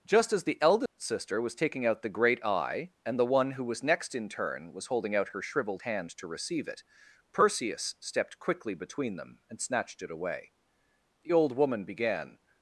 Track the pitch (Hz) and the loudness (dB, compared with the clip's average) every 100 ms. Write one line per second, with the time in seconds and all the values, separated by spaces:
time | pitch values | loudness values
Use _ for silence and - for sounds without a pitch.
0 | - 214 226 127 - - 156 214 277 _ | 6 4 6 0 0 4 6 6 2 _
1 | - 104 - 107 117 - 156 135 120 107 | -4 -4 -2 -2 -2 0 -2 2 0 0
2 | 113 95 120 120 110 92 64 85 170 _ | -4 4 4 4 2 0 0 -4 -8 _
3 | 110 123 123 135 131 135 120 113 139 180 | -4 2 4 4 2 -2 -6 -2 0 0
4 | - 127 104 - 87 65 82 92 - 123 | 0 -6 -6 -4 -4 -4 -10 -12 -4 -2
5 | 104 104 98 98 - 147 107 95 120 104 | 0 0 0 -4 -4 -4 -2 -6 -4 -4
6 | 85 - 87 80 - 170 101 - _ _ | -6 -12 -12 -10 -6 -6 -6 -12 _ _
7 | - _ _ - 208 - 113 78 - - | -20 _ _ 4 4 4 -4 -4 -8 -10
8 | - 123 101 - - - 113 87 90 - | -4 -2 -2 -4 -4 -2 -4 -6 -6 -4
9 | 127 85 64 60 _ 113 - 120 - - | -4 -6 -12 -18 _ -12 -2 -2 -2 -10
10 | 90 82 87 71 - _ _ _ _ _ | -10 -6 -6 -6 -10 _ _ _ _ _
11 | _ _ 156 170 156 123 143 113 92 95 | _ _ 2 4 4 2 2 0 -4 -2
12 | 113 92 69 - _ _ | 0 0 -4 -14 _ _